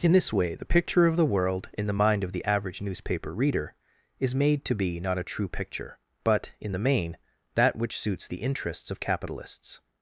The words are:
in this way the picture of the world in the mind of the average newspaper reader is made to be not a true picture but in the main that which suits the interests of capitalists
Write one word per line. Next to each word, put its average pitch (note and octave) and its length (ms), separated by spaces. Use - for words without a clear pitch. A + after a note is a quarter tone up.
in E3+ 100
this F3+ 200
way F2+ 220
the - 100
picture - 400
of E3 100
the E3 100
world F#2 520
in G#2 80
the G#2 160
mind G#2 240
of F2+ 80
the F#2+ 140
average G2 340
newspaper F2 540
reader G#2 420
is B2+ 160
made C#3+ 300
to A#2+ 120
be F2+ 220
not F#2 200
a F2+ 100
true G2+ 220
picture - 500
but G#2+ 340
in G#2 140
the F#2 80
main G2+ 400
that B2 180
which A#2 240
suits - 300
the - 160
interests - 480
of F#2+ 80
capitalists - 800